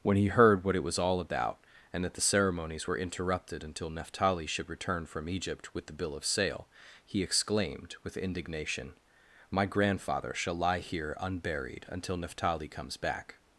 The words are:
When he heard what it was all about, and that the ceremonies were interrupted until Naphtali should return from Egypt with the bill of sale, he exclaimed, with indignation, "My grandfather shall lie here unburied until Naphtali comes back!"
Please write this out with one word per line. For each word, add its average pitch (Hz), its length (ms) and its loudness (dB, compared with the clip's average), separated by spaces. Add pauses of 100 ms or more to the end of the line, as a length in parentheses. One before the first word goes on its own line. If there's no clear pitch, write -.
When 101 160 4
he 101 100 6
heard 104 360 8
what 95 120 2
it 87 80 2
was 85 140 -2
all 90 220 2
about, 60 440 -2 (300)
and 90 100 0
that 87 120 -4
the - 60 -4
ceremonies 87 680 2
were 90 120 0
interrupted 90 640 -2
until 78 260 -8
Naphtali 82 560 0
should - 240 -4
return 85 360 -4
from 80 220 -6
Egypt 85 460 -6
with 85 140 -6
the 80 60 -14
bill 76 220 -4
of 76 80 -10
sale, - 440 0 (380)
he 98 160 0
exclaimed, 90 800 0
with - 140 -8
indignation, 80 800 -4 (560)
"My 98 140 4
grandfather 92 680 0
shall 87 220 -2
lie 87 240 2
here 78 400 -4
unburied 82 680 -4
until 92 260 -4
Naphtali 82 540 -2
comes - 260 -10
back!" - 440 -6 (180)